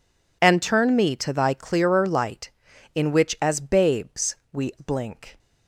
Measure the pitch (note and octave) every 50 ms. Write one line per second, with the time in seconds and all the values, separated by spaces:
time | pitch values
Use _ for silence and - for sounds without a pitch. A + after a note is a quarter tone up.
0 | _ _ _ _ _ _ _ _ F3+ F3+ F3 F3 - - A3 A3 A#3 B3+ B3+ A#3+
1 | G#3 D#3 C3 - - - C3+ C#3+ C3+ C3+ C3+ _ - - F3+ E3+ E3+ F3 F#3 F#3+
2 | F#3+ F#3+ E3 C3 A#2+ G#2+ - _ - - _ _ _ _ - - - _ _ D#3
3 | D3+ D3+ D3 D#3+ D#3+ - - - D3 D#3 D#3 C#3+ C#3+ - F#3+ F#3+ F#3 E3 C3+ A2
4 | - - _ - - - - _ _ _ - C#3 C3+ B2+ - _ C#3 - C#3+ C3
5 | A#2+ A2 F#2 _ - - - _ _ _ _ _ _